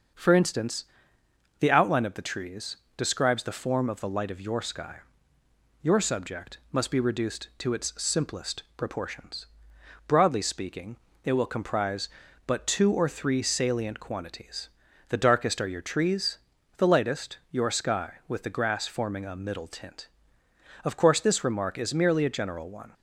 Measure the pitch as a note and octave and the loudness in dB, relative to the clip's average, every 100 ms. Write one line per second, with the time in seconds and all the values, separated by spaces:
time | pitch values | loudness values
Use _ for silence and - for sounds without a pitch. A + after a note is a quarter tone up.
0 | _ - - F3+ F3 - A2+ - - _ | _ 0 6 6 6 0 -4 -6 -12 _
1 | _ _ _ _ _ _ C#3+ C#3 G3 C#3+ | _ _ _ _ _ _ 6 6 6 2
2 | A2 - - G#2 F2+ F#2+ - - _ - | 0 -4 -8 -8 -8 -10 -12 -14 _ -6
3 | B2 - C3 A#2+ - - C3 B2+ B2+ G#2 | -4 2 2 2 -4 -6 -2 0 0 -2
4 | G2+ G2 G2+ F#2 G2+ A2+ - - E2 E2 | -4 -4 -4 -8 -4 -4 -4 -10 -12 -16
5 | - _ _ _ _ _ _ _ C#3+ G#3 | -20 _ _ _ _ _ _ _ 2 2
6 | - G#2 F2+ F2+ - - _ C3+ B2 C3+ | 2 -4 -6 -12 -12 -20 _ -2 0 2
7 | A#2+ A#2 A2+ - - _ B2+ A#2 - - | 2 0 -4 -4 -14 _ -4 -2 -4 -6
8 | - E3 C3+ F#2+ - - - - A2+ - | -2 0 -2 -6 -8 -10 -12 -8 -6 -6
9 | F#2+ - - - - - - - - - | -8 -10 -12 -14 -16 -20 -20 -20 -20 -20
10 | - D3+ F3+ A#2+ - - F#2+ - F#2+ A#2+ | 2 6 6 2 -4 -6 -8 -8 -14 -16
11 | _ _ - C3 A2+ A#2+ G2+ A2 G2 G2+ | _ _ 0 0 0 -4 -2 0 0 -2
12 | - - - - - B2 - - G3+ G#3 | -8 -12 -20 -14 -4 -2 -2 4 4 4
13 | E3 - C#3+ C3 B2+ - B2+ A#2+ A2 A2 | 0 0 0 0 0 0 2 0 -2 -8
14 | - G#2 E2 - - - - _ _ _ | -8 -8 -8 -14 -12 -12 -14 _ _ _
15 | _ G#2+ B2 A#2+ A2+ - G2 F2+ - D3+ | _ 4 6 6 2 -2 -4 -6 -4 0
16 | E3+ F#3+ - - _ _ _ - F3+ D#3+ | 0 0 -2 -6 _ _ _ 0 4 6
17 | A2+ C#3+ - - _ B2+ A#2 - C3 G#2 | 4 -4 -8 -16 _ -2 0 0 0 -2
18 | E2 - - A#2+ A2 G2 A2+ G#2+ - - | -2 -12 -8 -6 -4 -2 0 -2 -4 -4
19 | A2 G2 G2 F#2 G2+ F#2+ E2 - F2+ - | -4 -4 -8 -8 -6 -6 -8 -14 -16 -18
20 | - _ _ _ _ _ - - D3+ - | -20 _ _ _ _ _ -20 -8 -8 6
21 | E3 D3+ A3 G#3 C3 G#2 F#2+ A#2+ A2 D3+ | 6 6 2 2 0 0 -2 -4 -4 2
22 | F3 D#3+ D3 - G2+ E2+ E2 G#2 A2 - | 2 2 0 -2 -4 -6 -10 -14 -18 -20